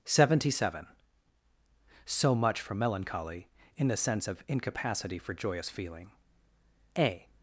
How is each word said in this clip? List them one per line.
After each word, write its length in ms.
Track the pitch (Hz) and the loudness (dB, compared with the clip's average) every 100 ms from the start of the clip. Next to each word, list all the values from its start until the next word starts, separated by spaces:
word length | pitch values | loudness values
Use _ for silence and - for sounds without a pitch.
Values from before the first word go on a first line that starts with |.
Seventy 460 | - - 139 156 143 | 2 4 6 6 2
seven, 380 | - 101 82 - - _ _ _ _ _ _ _ _ _ - | 0 -2 -2 -14 -20 _ _ _ _ _ _ _ _ _ -20
So 280 | - - 143 | -4 2 4
much 260 | 120 113 107 | 4 2 0
for 140 | - | -4
melancholy 760 | 101 117 98 92 90 80 87 - _ - - | 0 0 0 -4 -6 -6 -10 -14 _ -20 -2
in 100 | 139 | 0
the 80 | |
sense 320 | 107 - 107 - | 2 0 0 -2
of 160 | 92 - | -6 -4
incapacity 720 | 139 120 - 123 104 92 90 | -2 -2 -4 -4 -4 -4 -6
for 160 | - | -8
joyous 340 | 92 107 87 - | -6 -4 -4 -6
feeling. 440 | - 90 82 95 _ _ _ _ _ _ _ _ - | -8 -10 -10 -18 _ _ _ _ _ _ _ _ 0
A. 320 | 139 87 - _ | 0 0 -16 _